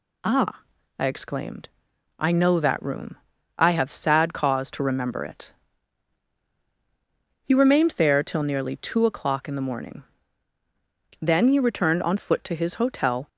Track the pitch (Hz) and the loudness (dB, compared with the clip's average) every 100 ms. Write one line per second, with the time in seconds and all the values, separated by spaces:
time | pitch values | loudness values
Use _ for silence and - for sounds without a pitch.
0 | _ _ 196 262 208 - _ _ _ - | _ _ -2 0 0 -4 _ _ _ -4
1 | 139 - - 135 - - - _ _ _ | -2 -2 -8 -8 -6 -12 -16 _ _ _
2 | _ _ 160 170 180 175 147 - 143 131 | _ _ 0 2 2 2 2 0 -6 -8
3 | - - _ _ _ - 175 165 139 - | -10 -16 _ _ _ 0 2 2 -2 -2
4 | 156 156 165 - 143 135 135 - 139 131 | 2 2 2 0 0 0 -4 -4 -2 -2
5 | 127 - 73 - - _ _ _ _ _ | -4 -6 -8 -12 -20 _ _ _ _ _
6 | _ _ _ _ _ _ _ _ _ _ | _ _ _ _ _ _ _ _ _ _
7 | _ _ _ _ - 262 269 294 330 - | _ _ _ _ 0 4 6 6 4 2
8 | 156 143 147 160 147 139 135 135 - 226 | 4 4 0 -2 -2 -2 -4 -6 -4 0
9 | 226 - 143 135 - 139 135 117 - - | 0 0 -2 -2 -4 -6 -4 -6 -8 -14
10 | - _ _ _ _ _ _ _ _ _ | -20 _ _ _ _ _ _ _ _ _
11 | _ _ 160 165 247 277 247 - 165 170 | _ _ 0 2 4 4 0 2 0 2
12 | 170 196 - 170 - 156 170 - 247 - | 0 -4 -2 -4 -2 -4 -4 -2 -4 0
13 | 131 123 131 | -2 -2 -6